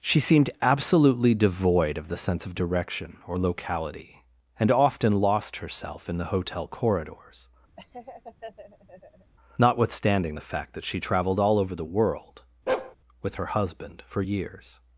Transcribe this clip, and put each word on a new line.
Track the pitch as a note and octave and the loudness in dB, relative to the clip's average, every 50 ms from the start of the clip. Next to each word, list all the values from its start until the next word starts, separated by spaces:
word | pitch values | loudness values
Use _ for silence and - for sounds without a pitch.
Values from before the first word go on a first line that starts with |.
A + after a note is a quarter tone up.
| - | -2
She | - - D#3 | 2 2 2
seemed | - - E3 D3+ C#3 - - _ - | 4 6 6 6 6 4 0 _ 2
absolutely | B2 C#3 C#3 - - F#3+ E3+ D3 C#3 B2+ B2 A#2+ A#2+ A#2 | 2 2 2 2 2 4 6 6 6 4 6 4 4 6
devoid | G#2 G#2+ G2 F2+ F#2 F#2+ F2+ F2 F2 E2 D2+ D2+ E2+ | 6 4 2 2 2 2 4 4 4 2 2 -2 -6
of | D#2 | -6
the | D#2+ F2 | -6 -6
sense | - - - F2+ E2 - | -4 -2 -2 -2 -2 -4
of | F#2+ F2 | -8 -4
direction | F#2 F2+ E2+ F2+ F2+ E2+ - - - F2 D#2+ - - - | -4 -2 0 0 -2 -2 -4 -8 -10 -10 -12 -16 -18 -10
or | - F2 | -6 -4
locality | F2+ F#2 F2+ F2 - - - F2 E2 D#2+ D2 D2+ D#2+ C#2 - - _ _ _ _ _ _ _ _ - | 0 0 0 -2 -4 -6 -6 -4 -4 -4 -6 -10 -12 -18 -20 -20 _ _ _ _ _ _ _ _ -2
and | A2 G#2+ | 2 2
often | B2 B2 C#3+ C3+ - - - A2 G#2 G2 | 4 4 4 2 2 2 0 2 2 2
lost | G2+ G2 G#2 A2 - - - | 2 2 2 0 -2 -6 -10
herself | - - D#2+ - - - - D#2+ - - - | -10 -12 -12 -10 -10 -10 -12 -12 -12 -8 -6
in | F2 | -6
the | F2 E2+ | -6 -4
hotel | E2 G#2+ F#2+ F2 - - F2 D#2 | -2 -2 -4 -4 -4 -8 -8 -8
corridors, | - - - A#2+ A2+ G2+ E2+ D#2 - - - - - - - - _ _ _ _ _ _ - - _ _ B3 A#3 C4 - A#3 _ A#3 A3 _ A#3 A3+ G3+ - F#3 G3+ G#3+ _ _ _ F3+ F#3 - - _ _ _ _ _ _ _ _ _ | -8 -6 -2 0 0 0 0 -2 -8 -14 -18 -20 -20 -20 -20 -20 _ _ _ _ _ _ -20 -20 _ _ -16 -16 -16 -20 -18 _ -20 -18 _ -18 -18 _ -18 -20 -20 -20 _ _ _ -20 -20 -20 -20 _ _ _ _ _ _ _ _ _
notwithstanding | - A#2+ A#2+ A#2 A#2+ A2+ - - - - G#2+ G2+ G2 F2+ D#2+ D2+ | 2 4 4 4 2 0 -2 -2 -2 0 2 2 2 0 -2 -6
the | D2+ | -10
fact | - - - D2+ D2+ - - | -12 -8 -8 -8 -8 -8 -12
that | F2 - | -12 -10
she | - - F#2+ | -6 -8 -6
traveled | - - G2+ F#2 F2+ F#2+ F#2+ G2 | -4 -2 -2 0 0 0 0 2
all | G2+ G#2 G#2+ G#2 | 2 2 2 2
over | G2 F#2 F#2 | 0 -2 -4
the | E2 E2 | -8 -10
world, | D#2 F2 G#2 A2+ F#2 D2 D2 - _ _ - _ _ _ _ _ - - - - - - _ _ _ _ _ | -4 0 0 0 0 0 -4 -10 _ _ -20 _ _ _ _ _ -4 -4 -4 -4 -14 -20 _ _ _ _ _
with | - G2 - | -8 -8 -6
her | - F2+ | -6 -8
husband, | - - A2 G2+ F2 - _ F#2+ - - - - | -4 -2 -2 -2 -2 -6 _ -16 -16 -16 -20 -20
for | _ - G2+ | _ -6 -4
years. | F#2+ F#2+ G2+ G2 E2+ - - - - - - _ _ _ _ | -4 -2 -4 -4 -6 -8 -10 -18 -20 -20 -20 _ _ _ _